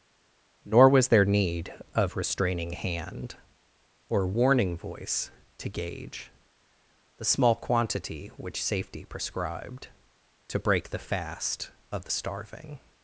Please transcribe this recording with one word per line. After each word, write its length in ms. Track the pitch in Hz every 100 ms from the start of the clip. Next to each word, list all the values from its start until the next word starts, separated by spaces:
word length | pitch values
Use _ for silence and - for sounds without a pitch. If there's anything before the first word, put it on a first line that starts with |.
| _ _ _ _ _ _
Nor 240 | 104 110 135
was 200 | 139 120
there 160 | 110
need 500 | 98 104 92 85 82 - -
of 220 | - 95 -
restraining 560 | - - 90 87 85
hand, 640 | 85 95 85 87 117 123 - _ _ _ _ _ _ _
or 180 | 107 92
warning 500 | 107 127 135 95 85
voice 540 | 95 - - - - - - -
to 100 | 107
gauge 640 | - 87 87 85 - - _ _ _ _ _ _ _ _ _
the 60 |
small 300 | 117 - 123
quantity 760 | 113 - 120 113 - - 76 104 -
which 260 | 95 -
safety 420 | - 98 92 -
prescribed 840 | - - - 95 85 85 - 127 - - _ _ _ _ -
to 100 | 104
break 320 | 104 95 -
the 80 | 98
fast 720 | - 95 80 82 - - - _ _
of 120 | 98
the 80 | -
starving. 680 | - - 98 107 - - 143 _ _